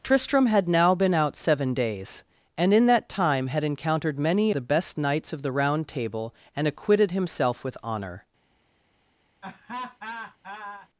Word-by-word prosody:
Tristram 270 0 +3
had 205 -5 +2
now 175 +1 +5
been 190 0 +2
out 155 -3 +1
seven 140 -5 0
days, 110 -6 -5 0.3
and 180 +5 +3
in 230 +3 +6
that 240 -2 +4
time 145 -9 0
had 150 +3 -3
encountered 155 0 -2
many 185 +9 +2
the 140 - -3
best 150 +6 -2
knights 145 +2 -2
of 155 - -7
the 140 -1 -4
Round 140 +3 0
Table, 115 -4 -7 0.2
and 150 +2 -1
acquitted 210 +6 +2
himself 170 -10 -2
with 130 - -7
honor. 100 -6 -8
155 Hz, 140 wpm, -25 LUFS, 135-185 Hz, 0.3 s, in